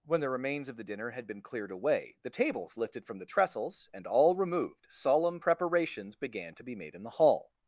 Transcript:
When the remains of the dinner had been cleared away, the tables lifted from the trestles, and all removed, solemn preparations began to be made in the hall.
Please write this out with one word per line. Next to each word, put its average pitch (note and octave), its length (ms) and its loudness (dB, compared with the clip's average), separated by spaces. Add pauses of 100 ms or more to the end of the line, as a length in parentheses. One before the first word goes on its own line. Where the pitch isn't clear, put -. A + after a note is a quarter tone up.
When D#3+ 160 0
the C#3 120 0
remains C3+ 360 -4
of B2 100 -10
the A2+ 60 -10
dinner G#2 280 -8
had A#2+ 160 -10
been G2+ 160 -10
cleared G#2 260 -6
away, F#2+ 540 0
the B2+ 80 -6
tables - 440 -2
lifted A2+ 300 -6
from G2 140 -10
the F#2 60 -10
trestles, G#2+ 680 0
and - 140 -12
all C#3 260 6
removed, F3+ 560 -2
solemn E3 500 2
preparations E3+ 800 0
began G2 400 -8
to - 80 -18
be A#2+ 140 -10
made D#2+ 180 -12
in F#2 80 -14
the A2+ 160 -12
hall. C#3+ 320 6 (160)